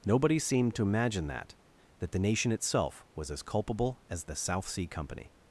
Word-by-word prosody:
Nobody 155 +9 +5
seemed 125 -5 +3
to - - -1
imagine 105 -4 +2
that 65 -3 -8 0.4
that - - -6
the 95 - -1
nation 110 +4 +3
itself 110 - 0
was 80 -1 -8
as 75 0 -7
culpable 120 +4 -1
as 85 -2 -5
the - - -10
South 95 +1 -1
Sea 95 -3 -3
company. - - -10
105 Hz, 185 wpm, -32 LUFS, 95-120 Hz, 0.4 s, Nobody